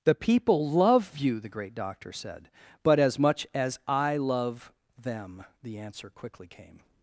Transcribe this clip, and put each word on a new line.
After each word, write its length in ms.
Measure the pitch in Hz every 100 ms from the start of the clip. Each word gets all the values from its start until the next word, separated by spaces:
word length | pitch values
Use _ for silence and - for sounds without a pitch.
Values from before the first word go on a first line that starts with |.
"The 120 | -
people 540 | 147 - 240 - 160 151
love 480 | 160 196 254 190 147
you," 220 | 139 113
the 100 | 107
great 260 | 107 98
doctor 360 | 117 98 95 -
said. 380 | - 101 85 - _ - _
"But 160 | 156 147
as 200 | 139 127
much 280 | 147 156 -
as 260 | 139 131 - -
I 300 | 139 143 147
love 560 | 135 123 123 120 - _ _ -
them," 480 | 120 113 95 90 95 _
the 160 | 123 107
answer 300 | 104 - 101
quickly 380 | - 120 - 87
came. 340 | - 87 87 _ _